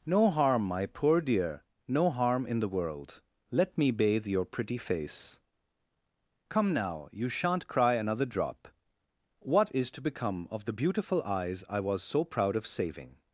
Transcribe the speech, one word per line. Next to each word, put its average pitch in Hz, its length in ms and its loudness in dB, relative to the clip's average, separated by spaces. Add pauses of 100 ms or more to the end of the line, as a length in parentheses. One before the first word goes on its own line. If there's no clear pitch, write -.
"No 202 260 4
harm, 139 320 4
my 95 240 0
poor 156 340 2
dear, 92 420 0 (240)
no 151 220 2
harm 123 380 0
in 117 120 -2
the 110 80 0
world; 82 540 -4 (300)
let 180 260 0
me 143 140 4
bathe 107 340 2
your 95 200 0
pretty 101 320 -6
face. - 640 -6 (1080)
Come 202 240 2
now, 87 380 -2
you 117 180 -4
shan't 175 380 -2
cry 123 260 4
another 110 320 0
drop. 85 420 -4 (720)
What 190 340 2
is 131 180 0
to - 100 -12
become 104 500 -4
of 107 140 -8
the 110 80 -4
beautiful 175 500 -2
eyes 92 460 -4
I 101 120 -2
was 98 220 -2
so 151 220 0
proud 101 320 0
of 110 100 -4
saving?" 71 500 -6 (180)